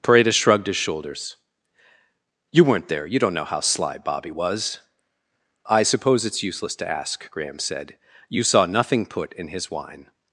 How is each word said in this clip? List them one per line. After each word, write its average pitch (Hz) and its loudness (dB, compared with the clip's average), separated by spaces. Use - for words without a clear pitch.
Paredes 117 6
shrugged 104 4
his 95 -4
shoulders. 76 -8
"You 165 8
weren't 113 2
there. 76 -4
You 117 -2
don't 101 0
know 78 -4
how 76 -6
sly 71 -4
Bobby 71 -6
was." 90 -6
"I 110 4
suppose 120 2
it's - -4
useless - -6
to 85 -8
ask," - -8
Graham 71 -10
said. - -8
"You - -2
saw 101 6
nothing 110 2
put - -6
in 87 -10
his 90 -8
wine?" 71 -12